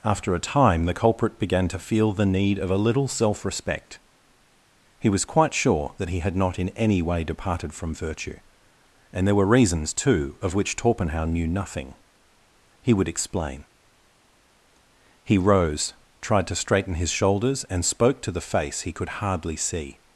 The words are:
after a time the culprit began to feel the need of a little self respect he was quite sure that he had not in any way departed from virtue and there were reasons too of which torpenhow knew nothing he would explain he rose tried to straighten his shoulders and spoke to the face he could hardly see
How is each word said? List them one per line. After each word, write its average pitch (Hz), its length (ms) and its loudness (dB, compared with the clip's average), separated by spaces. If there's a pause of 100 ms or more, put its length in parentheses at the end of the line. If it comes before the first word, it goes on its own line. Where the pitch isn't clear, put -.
after 104 300 0
a 85 60 0
time 90 460 4
the 87 100 0
culprit 113 420 2
began 92 300 0
to 92 120 -6
feel 110 320 0
the 101 140 0
need 98 320 2
of 92 140 -2
a 95 60 2
little 117 300 2
self 107 380 0
respect - 540 -6 (1000)
he 113 100 2
was 98 160 2
quite 156 280 2
sure 80 440 0
that 92 120 -6
he 90 100 -4
had 87 160 -4
not 92 220 0
in 92 120 -4
any 104 340 0
way 85 200 -2
departed 82 480 -6
from 80 220 -8
virtue 78 440 -8 (760)
and 92 140 0
there 101 80 4
were 101 220 6
reasons 87 360 2
too 78 480 0
of 92 120 -4
which 98 220 -2
torpenhow 82 500 0
knew 82 220 -2
nothing 80 480 -6 (880)
he 123 120 2
would 95 140 2
explain 73 580 -6 (1600)
he 107 140 4
rose 90 560 4 (260)
tried 98 280 2
to 95 80 -6
straighten 95 400 0
his 82 160 -2
shoulders 104 540 0
and 90 180 -2
spoke - 380 0
to - 100 -6
the 85 100 -6
face 78 400 -4
he 85 120 -6
could - 280 -8
hardly 90 340 -4
see 76 460 -8 (140)